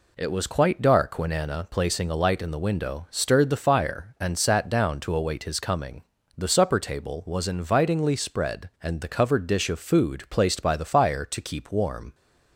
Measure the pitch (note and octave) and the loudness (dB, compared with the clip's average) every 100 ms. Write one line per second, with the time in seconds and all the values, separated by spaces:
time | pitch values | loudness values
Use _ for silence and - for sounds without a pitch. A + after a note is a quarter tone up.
0 | _ - D#2+ F#2 - - E3 - C3 A#2 | _ -6 -4 -2 -2 2 2 4 4 4
1 | D2+ - E2 D#2+ D2+ D2+ F2 - F2 - | 2 -4 -2 -2 -2 -6 -4 0 0 0
2 | E2+ D#2+ F2+ F#2+ E2+ D2+ G2 F#2+ C2+ C#2 | -2 2 2 2 -4 -2 -2 -2 -4 -8
3 | E2 - - C3 C#3 C#3 - C3+ D#2 - | -8 -6 2 4 4 2 2 2 2 -6
4 | F#2+ _ F#2 F2 - G#2+ - A#2 G2 C#2+ | -14 _ -4 0 2 2 2 0 2 0
5 | - D#2+ D#2+ D2+ - D2+ - F2 C2+ B1 | -2 -2 -2 -4 -6 -6 -2 -4 -4 -12
6 | _ _ _ - F#2 - F#3 G#2+ - C#2+ | _ _ _ -8 2 4 4 2 0 -6
7 | C#2 D2 - F2+ F#2 F2+ E2 A#2+ D#3+ E3 | -6 -8 -4 -4 -2 -4 2 2 2 2
8 | D3+ C#3 - - D2 - - _ E2 E2 | 0 0 -2 -2 -2 -4 -12 _ -4 -4
9 | D#2 - B2 C3+ F2 G2 - E2 - E3+ | -4 0 2 2 2 0 0 -4 2 2
10 | E2+ C2 - - F#2+ - E2+ D#2+ D#2+ C#3+ | 2 -4 -4 2 2 2 0 0 2 2
11 | B2 C#2 D2 - - D2 - G2+ F2+ B1 | 2 0 -6 -8 -6 -10 -4 -2 -2 -6
12 | A1+ _ _ _ _ | -12 _ _ _ _